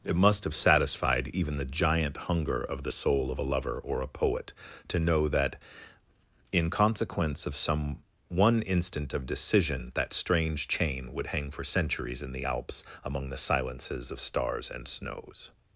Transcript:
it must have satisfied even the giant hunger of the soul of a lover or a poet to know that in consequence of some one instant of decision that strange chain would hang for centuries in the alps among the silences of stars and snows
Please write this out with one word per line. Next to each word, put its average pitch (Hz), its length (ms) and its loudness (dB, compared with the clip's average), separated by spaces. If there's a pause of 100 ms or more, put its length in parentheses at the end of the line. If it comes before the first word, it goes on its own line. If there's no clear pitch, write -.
it 92 120 0
must 101 300 6
have 80 100 -2
satisfied 67 720 4
even 76 300 0
the 69 80 -2
giant 78 520 0
hunger 73 420 0
of 69 220 -6
the 65 120 -2
soul 67 400 2
of 67 80 -4
a 67 100 -2
lover 64 340 -2
or 65 180 -2
a 67 60 -4
poet - 460 -2 (340)
to 87 120 0
know 82 280 4
that 69 300 0 (960)
in 82 160 2
consequence 101 760 0
of 73 120 -2
some 73 440 0 (280)
one 107 320 4
instant 85 520 0
of 69 140 -4
decision 65 680 2
that 69 180 0
strange 80 560 0
chain 65 440 -2
would 73 140 -4
hang 73 240 -4
for 71 140 -10
centuries 65 580 0
in 67 80 -8
the 65 140 -8
alps 62 420 -4 (200)
among 67 260 -4
the 64 80 -4
silences 65 720 0
of - 100 -8
stars 60 500 -2
and 60 160 -10
snows - 640 -8 (240)